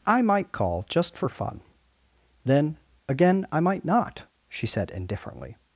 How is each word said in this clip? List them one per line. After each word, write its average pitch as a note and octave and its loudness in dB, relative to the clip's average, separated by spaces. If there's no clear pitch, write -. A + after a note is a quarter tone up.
"I A#3 4
might G3+ 2
call F2+ -2
just - 0
for - -4
fun. G#2 -8
Then, D3 2
again F3+ 4
I D#3 0
might F3+ 0
not," - -2
she - -6
said G2+ -2
indifferently. F2+ -10